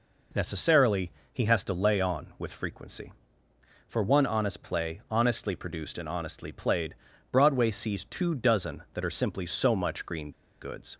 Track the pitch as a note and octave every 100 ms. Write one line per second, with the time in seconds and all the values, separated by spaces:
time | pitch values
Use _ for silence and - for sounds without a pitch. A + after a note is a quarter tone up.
0 | _ _ _ - F#2 G2+ - D#3 B2 G2+
1 | F#2 - _ - A2 A2+ - F2+ G#2 G#2
2 | F#2 D#2+ - - - - F2+ - - -
3 | - - _ _ _ _ _ _ _ A#2+
4 | G2+ C#3+ B2+ A2 G#2 - - F2 E2 D#2+
5 | - A2+ A#2+ A#2 - F2+ F2+ E2 D2+ -
6 | D#2+ E2+ D#2+ - D#2 D2 B2 F#2 D#2 -
7 | _ _ _ C3 D3 C3 A#2 G#2 A2 G2+
8 | - - F3 D3 A#2+ G#2+ F2 D2+ - -
9 | F2+ - A#2 F#2+ F2 - B2 G#2 F2 -
10 | - E2 D2 - _ _ C#2+ A1 -